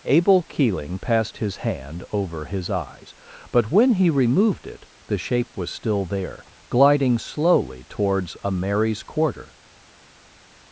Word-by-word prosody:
Abel 180 +5 +5
Keeling 95 - -1
passed 115 -1 0
his 100 -3 -4
hand 85 - -5
over 85 -7 -3
his 95 -1 -5
eyes, - - -6 0.4
but 120 -3 +2
when 235 +8 +6
he 185 -4 +3
removed 155 - +2
it - - -13 0.2
the - - -1
shape 120 -1 -2
was 90 -2 -4
still 100 -3 -2
there, 95 +1 -6 0.2
gliding 135 -1 +5
slowly 115 - 0
towards 95 -3 -2
a 100 - -1
Mary's 100 +4 -1
quarter. 155 -4 -3
110 Hz, 135 wpm, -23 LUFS, 95-140 Hz, 0.4 s, when